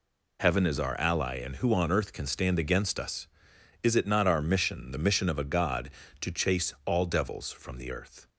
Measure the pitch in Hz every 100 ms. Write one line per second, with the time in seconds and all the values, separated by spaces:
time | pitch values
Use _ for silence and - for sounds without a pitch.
0 | _ _ _ _ 92 90 87 73 67 -
1 | 80 85 64 64 62 69 123 98 82 95
2 | 104 - 69 - 92 87 78 92 104 -
3 | - - - _ - - - _ 117 110
4 | 98 104 95 80 76 90 - 62 62 67
5 | 90 101 92 71 71 85 80 60 65 -
6 | - - - - - 92 - - - 87
7 | 90 82 64 50 - - - 64 62 62
8 | - - -